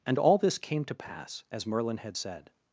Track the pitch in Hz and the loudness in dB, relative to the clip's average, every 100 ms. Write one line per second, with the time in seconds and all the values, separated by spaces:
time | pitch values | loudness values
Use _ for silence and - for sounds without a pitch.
0 | - 131 147 196 190 - - 151 143 - | 0 4 6 6 4 0 -2 -4 -2 -8
1 | - 87 - - _ 113 104 110 117 113 | -10 -12 -12 -14 _ -8 -2 0 0 -4
2 | 107 90 101 82 - _ _ | -6 -8 -8 -10 -14 _ _